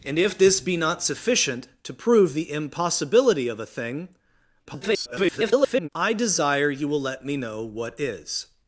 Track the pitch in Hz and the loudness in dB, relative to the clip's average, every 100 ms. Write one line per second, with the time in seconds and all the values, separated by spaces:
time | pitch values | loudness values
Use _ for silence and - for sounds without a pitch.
0 | 139 151 196 190 190 190 - 170 160 170 | -2 0 0 6 4 6 0 0 0 -2
1 | - 139 - 247 - 123 - _ - 127 | -4 -2 0 2 0 -4 -10 _ -16 -4
2 | 233 233 180 139 165 147 151 - 170 - | 4 6 6 2 -4 -6 -6 -4 -2 -2
3 | 147 220 262 160 120 110 110 - 117 139 | 2 4 4 2 -2 -6 -10 -8 -6 -8
4 | 180 _ _ _ _ _ - 143 196 220 | -12 _ _ _ _ _ -16 -8 -2 -2
5 | - 156 185 - 214 262 277 - 160 165 | -2 0 0 2 2 4 4 0 -4 -4
6 | 196 220 233 175 147 139 147 135 147 147 | -2 0 0 2 2 2 0 0 -2 -2
7 | 131 131 131 143 117 110 113 107 113 - | -2 -6 -6 -6 -6 -8 -8 -8 -8 -4
8 | 139 92 76 - - _ | -6 -6 -8 -10 -10 _